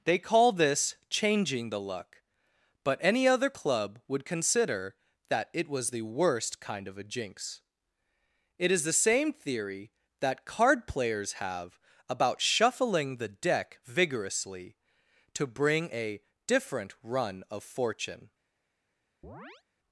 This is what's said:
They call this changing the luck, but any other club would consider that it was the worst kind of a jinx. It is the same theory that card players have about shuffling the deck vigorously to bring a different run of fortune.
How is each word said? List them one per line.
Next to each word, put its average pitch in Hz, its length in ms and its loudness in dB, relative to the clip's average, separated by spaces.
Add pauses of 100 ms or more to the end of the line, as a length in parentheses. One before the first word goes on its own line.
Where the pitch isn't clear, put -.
They 175 140 2
call 226 340 6
this 151 440 2 (140)
changing 156 600 0
the 104 100 -4
luck, 95 440 -8 (600)
but 135 180 2
any 233 260 4
other 262 220 4
club 123 580 -2
would 135 180 -4
consider 156 720 -2 (320)
that 113 260 -2
it 165 140 -2
was 131 240 -2
the 120 100 -4
worst 117 580 0
kind 98 280 -8
of 95 100 -14
a 101 60 -12
jinx. 107 580 -10 (960)
It 180 140 2
is 180 120 2
the 156 100 0
same 277 380 4
theory 104 600 -6 (280)
that - 260 -4
card 247 420 2
players 110 460 -2
have 90 460 -8 (300)
about 123 320 2
shuffling 190 760 2
the 117 100 -4
deck 117 580 -2
vigorously 101 920 -2 (580)
to 147 140 -2
bring 147 440 0
a 110 300 -6 (260)
different 143 560 -2
run 113 480 -4
of 104 120 -8
fortune. 104 680 -6 (1600)